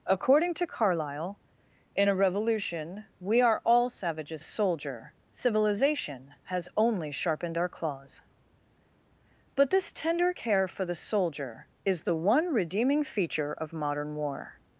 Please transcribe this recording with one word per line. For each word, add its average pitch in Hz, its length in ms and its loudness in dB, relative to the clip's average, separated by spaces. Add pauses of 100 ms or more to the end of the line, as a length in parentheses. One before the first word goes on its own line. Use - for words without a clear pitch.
According 302 480 4
to 359 100 0
Carlyle, 170 720 -2 (560)
"in 202 140 4
a 196 60 2
revolution 196 880 0 (140)
we 208 200 2
are 240 240 4
all 240 240 4
savages 160 540 -6
soldier; 151 720 -2 (180)
civilization 214 1120 0
has 180 340 -4
only 208 340 2
sharpened 165 460 -4
our 175 120 0
claws;" 139 520 -6 (1300)
but 277 160 4
this 381 200 2
tender 349 440 0
care 190 340 0
for - 160 -4
the 175 100 -2
soldier 151 720 -2 (160)
is 185 200 0
the 170 120 0
one 254 380 2
redeeming 233 500 0
feature 156 520 -2
of 156 180 -8
modern 147 440 -4
war. 143 440 -6 (180)